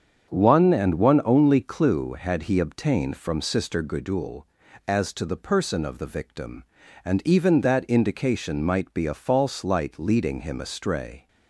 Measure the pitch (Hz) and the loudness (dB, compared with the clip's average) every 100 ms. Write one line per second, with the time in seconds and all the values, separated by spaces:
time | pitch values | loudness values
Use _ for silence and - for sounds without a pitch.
0 | _ _ _ 92 107 151 180 143 98 82 | _ _ _ 2 6 8 6 4 2 4
1 | 113 147 110 131 147 139 - - 151 78 | 4 4 4 4 6 4 0 0 2 2
2 | 64 64 87 87 80 92 80 - 151 117 | -2 -8 -4 -4 0 0 0 -4 -2 0
3 | 67 71 - 80 - 120 - 85 76 78 | -2 -6 -4 -4 -2 -4 -2 -6 -4 -6
4 | 67 95 69 60 _ _ _ - - 101 | -4 -6 -6 -12 _ _ _ -14 -4 -2
5 | 95 - 85 90 - 196 - 90 76 62 | -2 -6 -6 -6 -2 -2 0 -4 -4 -8
6 | 76 80 - - 62 57 - _ - - | -8 -8 -10 -12 -12 -14 -20 _ -20 -14
7 | 87 95 - 180 180 156 127 131 - 120 | -4 -2 2 2 4 4 2 0 2 2
8 | 104 - 135 113 - 73 80 95 87 87 | 2 -2 -4 -4 -4 -2 0 -2 -2 -4
9 | 78 73 - 127 135 - 92 92 71 - | -4 -6 -2 0 0 -4 -2 -2 -2 -6
10 | 87 117 80 65 76 64 64 - 104 78 | 0 0 0 -6 -8 -8 -10 -8 -4 -4
11 | 58 62 _ _ | -6 -16 _ _